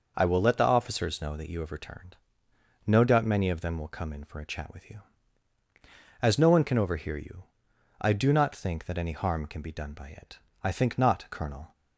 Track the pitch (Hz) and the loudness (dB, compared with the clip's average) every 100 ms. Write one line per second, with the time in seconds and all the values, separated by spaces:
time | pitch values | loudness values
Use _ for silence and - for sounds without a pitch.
0 | _ - 90 90 110 - 123 123 - - | _ 0 2 4 4 4 4 2 0 -4
1 | 85 - 76 76 78 85 78 78 - - | -4 -4 -6 -6 -6 -6 -6 -10 -12 -16
2 | 92 - _ _ _ _ _ _ - 110 | -18 -20 _ _ _ _ _ _ 2 4
3 | 120 117 110 104 95 82 85 82 76 - | 6 4 4 2 2 0 -4 -6 -8 -8
4 | 80 73 73 76 76 - 76 - - 104 | -8 -8 -12 -12 -10 -10 -12 -16 -18 -20
5 | _ _ _ _ _ _ _ _ - - | _ _ _ _ _ _ _ _ -20 -20
6 | - _ 120 107 160 170 143 123 95 82 | -20 _ 2 6 6 6 4 2 2 -2
7 | - 76 73 90 - _ _ _ _ _ | -4 -8 -10 -16 -20 _ _ _ _ _
8 | 107 104 131 151 147 - 95 82 - 87 | 0 2 4 4 2 -2 -4 -4 -4 -4
9 | 85 78 95 82 73 80 78 78 73 73 | -4 -2 -2 -2 -4 -8 -10 -8 -10 -10
10 | 69 - - - _ _ 98 - 123 - | -16 -16 -20 -20 _ _ -4 0 0 4
11 | 127 - - - 76 69 73 _ _ | 2 2 -4 -8 -8 -8 -16 _ _